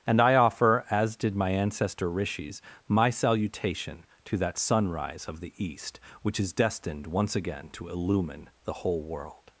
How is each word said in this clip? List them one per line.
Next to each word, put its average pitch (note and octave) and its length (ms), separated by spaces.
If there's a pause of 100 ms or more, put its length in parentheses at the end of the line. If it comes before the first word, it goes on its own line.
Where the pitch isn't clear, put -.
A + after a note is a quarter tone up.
And A2+ 160
I B2+ 140
offer, A#2+ 540
as A2 260
did G#2+ 200
my F#2+ 160
ancestor G2 580
rishis, F2 520 (260)
my A2+ 220
salutation G#2+ 960 (200)
to G#2+ 120
that F2 200
sunrise E2+ 680
of D#2+ 120
the F2 140 (100)
East, - 360 (220)
which G#2+ 180
is G2 140
destined D2+ 540
once F#2+ 280
again D#2+ 360
to F2 180
illumine F2 600 (140)
the D#2+ 100
whole E2+ 300
world. D#2 380 (180)